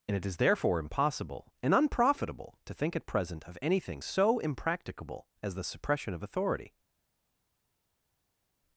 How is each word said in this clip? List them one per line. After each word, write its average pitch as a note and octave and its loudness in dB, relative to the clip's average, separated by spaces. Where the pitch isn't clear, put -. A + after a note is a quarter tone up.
And G2+ 2
it F2+ -2
is F#2 0
therefore A#2+ 4
impossible D#2+ -2
and C#3 4
unprofitable A#3+ 2
to - -8
think E3 -2
at - -4
present F2 -2
of F2 -14
anything E3+ 0
so G#3+ 2
impracticable B2+ -4
as G2 -2
the F#2 -4
suppression - -2
of D#2+ -6
authority. F#3 -2